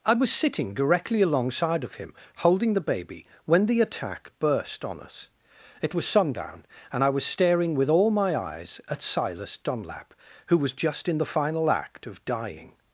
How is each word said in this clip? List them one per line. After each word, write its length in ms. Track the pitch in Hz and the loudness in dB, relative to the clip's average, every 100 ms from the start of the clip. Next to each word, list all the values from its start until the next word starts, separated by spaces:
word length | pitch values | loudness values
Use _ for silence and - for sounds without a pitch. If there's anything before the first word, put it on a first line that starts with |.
I 120 | - | 4
was 180 | 233 262 | 4 2
sitting 400 | - 311 - 107 | 2 0 0 -4
directly 480 | 101 139 175 - 220 | 0 2 2 2 2
alongside 640 | 185 143 123 - 160 165 | 4 4 0 0 0 0
of 120 | 123 | -4
him, 200 | - 92 - - - | -10 -12 -14 -20 2
holding 360 | 170 185 226 | 4 4 2
the 80 | 196 | 0
baby, 460 | 151 110 85 87 - - | 0 -4 -4 -14 -16 -16
when 220 | - 175 208 | 2 4 4
the 140 | 233 | 2
attack 500 | 220 - 110 87 - _ | 2 -2 -6 -8 -12 _
burst 440 | 151 135 - - | 0 0 -2 -8
on 160 | 123 82 | -8 -8
us. 300 | - - - _ _ - - - | -12 -18 -20 _ _ -20 -20 -6
It 140 | 160 | -4
was 140 | 175 - | -2 2
sundown, 580 | 214 170 104 78 80 - - - | 2 2 -4 -8 -12 -20 -20 -6
and 140 | 127 | 0
I 60 | 135 | 2
was 160 | 135 - | 2 -4
staring 480 | - 180 175 170 | 2 2 4 2
with 160 | 143 135 | 0 4
all 200 | 165 214 | 4 4
my 240 | 208 196 | 2 2
eyes 460 | 143 87 80 87 - - | 0 -4 -8 -12 -14 -8
at 140 | 117 | -8
Silas 560 | - - 117 87 98 - | -4 -2 -2 -4 -10 -6
Dunlap 560 | - 123 82 76 - _ - - - | -6 -6 -8 -12 -16 _ -20 -20 0
who 100 | 175 | 2
was 160 | 139 | 2
just 360 | - 156 147 - | -2 -4 -2 -4
in 100 | 156 | -2
the 80 | 156 | 0
final 440 | 160 147 160 156 | 0 0 0 2
act 360 | 92 69 - 117 | 0 -2 -14 -14
of 180 | 98 | -10
dying. 520 | - 117 113 78 80 _ _ | -4 -4 -4 -10 -16 _ _